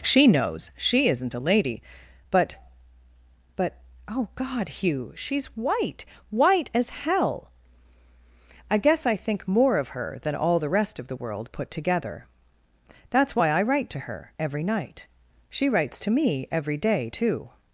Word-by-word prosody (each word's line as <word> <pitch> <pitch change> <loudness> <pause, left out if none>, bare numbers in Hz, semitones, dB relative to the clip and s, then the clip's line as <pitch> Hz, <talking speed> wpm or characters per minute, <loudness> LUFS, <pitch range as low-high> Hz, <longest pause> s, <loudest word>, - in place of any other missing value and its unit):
She 270 +2 +8
knows 250 - +5
she 255 +1 +4
isn't 125 -1 0
a - - -4
lady 165 - +1 0.5
but - - +3 1.0
but, - - -2 0.3
oh, 240 -3 -4
God, 255 -5 -4
Hugh, 150 -10 -3
she's 280 -1 -3
white, 280 - -2 0.3
white 320 - +4
as 240 +1 +2
hell. 325 - -1 1.2
I 210 - +5
guess 310 +8 +4
I 235 -3 +3
think 205 -1 -5
more 235 +4 +4
of 140 - -2
her 125 - -7
than 150 - -3
all 170 +3 +2
the 150 -3 -3
rest 205 +3 0
of 125 - -9
the 130 - -7
world 115 -1 -8
put - - -8
together. 175 - -2 0.8
That's 270 +2 +2
why 170 -9 +4
I 165 +6 +3
write 270 +3 0
to 140 - -3
her 140 - -11
every 150 -1 -3
night. 220 +5 -4 0.4
She 280 - 0
writes 225 -6 +1
to 205 - +1
me 220 - +1
every 150 -2 -2
day, 185 - 0
too. 230 - -1
210 Hz, 160 wpm, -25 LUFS, -, 1.2 s, She